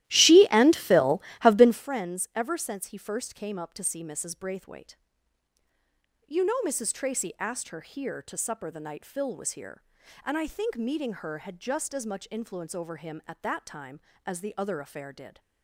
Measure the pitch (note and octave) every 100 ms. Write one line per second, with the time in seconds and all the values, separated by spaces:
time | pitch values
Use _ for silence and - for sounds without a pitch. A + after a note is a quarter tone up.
0 | _ - - E4+ G4+ G#3+ C4+ E4+ - F3
1 | C3+ E3 - - A#3 G#3 A#3+ A3 - C4
2 | F3 F#3 - A3 A#3 E4 - G3+ - G3+
3 | - G#3+ - - G#3 G3 E3 - F#3 E3
4 | E3 D3+ F3 E3 F#3+ F#3+ - C#2+ - -
5 | _ _ _ _ _ _ _ _ _ _
6 | _ _ _ D#4+ F#4 C5 F#4 - A#3 -
7 | F3 E3+ F3 - G3+ B3+ - D#3+ - C#4
8 | C4 C#3+ - F3+ - A3 E3+ D#3 D#3 D3+
9 | - C#4 C#4 F#3 - - G2 - _ _
10 | - - - D4+ D#4 - A4+ A#3 A3+ D4+
11 | C4 F#3 D#3+ D3+ G3 F3+ A#3 D4+ - C#4
12 | A3 G3 - A3 A#3 F3+ D#3+ F#3 E3 D#3+
13 | D#3+ D#3 - E3 G#3+ D#4+ - D3+ C3+ D3
14 | _ _ - F3 G3+ - G3+ D#3+ C#3 D3+
15 | C#3 C#3 B2+ - _ _